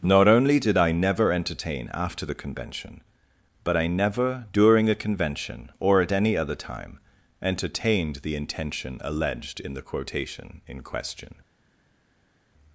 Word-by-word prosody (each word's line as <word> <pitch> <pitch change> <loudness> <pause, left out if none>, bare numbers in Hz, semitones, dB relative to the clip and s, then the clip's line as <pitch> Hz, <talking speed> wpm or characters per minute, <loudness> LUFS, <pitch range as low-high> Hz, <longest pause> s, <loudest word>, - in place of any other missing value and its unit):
Not 95 +2 +7
only 135 +7 +7
did 105 -6 +2
I 85 -2 +5
never 90 +3 +2
entertain 85 -6 -4
after - - -4
the - - -5
convention, - - -10 0.6
but 85 0 +1
I 80 - +2
never 105 +8 0
during 110 +1 +7
a 110 - +3
convention 95 -10 -4
or 95 0 +5
at 90 +2 -1
any 105 +3 +2
other 75 -2 -2
time, - - -12 0.4
entertained 95 -4 -1
the 75 0 -3
intention 75 -3 -6
alleged 75 +3 -4
in 70 - -9
the 65 - -9
quotation - - -7
in 65 - -12
question. - - -8
90 Hz, 135 wpm, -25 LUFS, 80-105 Hz, 0.6 s, Not